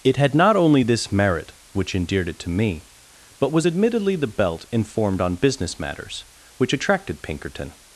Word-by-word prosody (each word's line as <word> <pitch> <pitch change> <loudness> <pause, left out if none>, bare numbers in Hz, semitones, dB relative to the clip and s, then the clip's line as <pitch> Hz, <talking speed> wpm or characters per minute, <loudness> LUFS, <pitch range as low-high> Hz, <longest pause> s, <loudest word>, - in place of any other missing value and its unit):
It 130 0 +3
had 140 0 +3
not 180 +8 +6
only 155 -7 +6
this 120 -3 +1
merit, 100 -4 0 0.2
which 95 0 -3
endeared 90 0 -1
it 80 - -11
to - - -9
me, 95 -2 -2 0.5
but 140 - +1
was 165 +2 +2
admittedly 200 +3 +2
the 150 -6 -2
belt 85 -6 -2
informed 110 -4 -1
on 90 0 0
business 130 -3 -1
matters, - - -9 0.3
which - - +1
attracted - - -1
Pinkerton. - - -10
115 Hz, 175 wpm, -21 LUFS, 95-155 Hz, 0.5 s, not